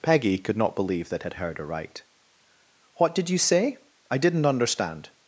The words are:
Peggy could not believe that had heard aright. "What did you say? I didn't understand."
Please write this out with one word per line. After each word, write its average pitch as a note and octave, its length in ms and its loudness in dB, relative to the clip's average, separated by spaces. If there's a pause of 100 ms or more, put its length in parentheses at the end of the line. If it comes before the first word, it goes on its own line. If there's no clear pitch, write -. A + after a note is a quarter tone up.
Peggy B2+ 360 4
could G2+ 200 -2
not A2 180 0
believe F#2 340 -2
that F2 140 -6
had F2 140 -8
heard E2+ 240 -6
aright. D#2+ 440 -10 (920)
"What E3 200 0
did F3+ 140 -2
you F3+ 80 0
say? G3 400 2 (320)
I B2 80 0
didn't E3 280 2
understand." A2+ 640 0 (180)